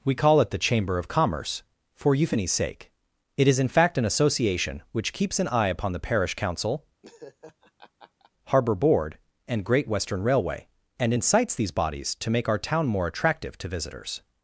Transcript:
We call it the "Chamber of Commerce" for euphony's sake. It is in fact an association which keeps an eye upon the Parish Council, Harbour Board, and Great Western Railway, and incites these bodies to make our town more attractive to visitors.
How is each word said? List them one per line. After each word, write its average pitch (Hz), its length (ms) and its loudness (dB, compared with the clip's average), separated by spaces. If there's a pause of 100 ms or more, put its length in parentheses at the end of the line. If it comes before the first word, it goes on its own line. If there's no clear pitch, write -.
We 135 120 0
call 151 260 6
it 113 80 2
the - 80 -6
"Chamber 95 400 0
of 87 100 -4
Commerce" 101 540 -2 (320)
for 143 220 2
euphony's 135 360 0
sake. - 400 -4 (460)
It 135 100 4
is 131 120 4
in 135 80 2
fact 165 320 2
an 117 60 0
association 98 760 0 (120)
which 110 200 -4
keeps - 260 -2
an 185 100 0
eye 113 180 2
upon 92 240 -2
the 87 80 -6
Parish 98 340 0
Council, 107 500 -4 (1600)
Harbour 120 300 4
Board, 90 420 2 (300)
and 107 180 -4
Great 123 220 2
Western 101 340 -2
Railway, 107 460 0 (320)
and 117 160 2
incites 202 400 2
these 95 180 -2
bodies 76 440 -4
to - 140 -6
make 117 160 0
our 107 120 0
town 156 300 -2
more 98 180 0
attractive 113 500 -2
to - 120 -10
visitors. 82 520 -8 (240)